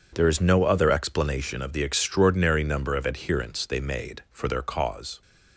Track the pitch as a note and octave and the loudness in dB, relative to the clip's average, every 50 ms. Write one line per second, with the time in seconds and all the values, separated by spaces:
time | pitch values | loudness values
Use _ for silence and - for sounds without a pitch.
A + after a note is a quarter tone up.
0 | _ _ - - E2 E2 D#2 D#2+ F2+ F2+ F#2 F#2 F2+ - G2 F2+ D#2+ D2+ C#2+ D2 | _ _ 0 2 4 4 4 4 4 4 4 4 4 4 4 4 4 4 2 2
1 | - - - E2 D2+ D2 C#2 C2+ C2+ - A#1+ B1 C2+ C2+ D2 D2 C#2+ C#2 - - | -2 -4 -2 -2 -2 0 -2 -4 -6 -6 -8 -8 -8 -6 -4 -4 -4 -2 -2 -2
2 | - - - G2 F#2+ F#2+ F2+ F#2 F2 E2 D#2+ D#2 D2+ D2 D2 C#2+ C2+ C#2+ C#2+ C#2 | -4 0 2 4 4 4 6 4 2 2 2 2 2 0 -2 -2 -2 -2 -2 -2
3 | C2+ B1+ B1+ - - - E2 C2 A#1+ A1+ - - - - C#2 C2 C2+ C#2 C2+ A#1+ | -2 -4 -6 -6 -4 -2 -2 -2 -2 -4 -8 -8 -6 -4 -4 -4 -4 -4 -4 -6
4 | A#1+ B1 B1 - - _ _ - - C2 B1+ B1+ B1 - - E2+ C#2 A#1 G1+ - | -8 -10 -14 -16 -18 _ _ -8 -6 -4 -4 -4 -6 -4 -4 -2 -2 -2 -4 -8
5 | - - - - _ _ _ _ _ _ _ | -14 -14 -16 -16 _ _ _ _ _ _ _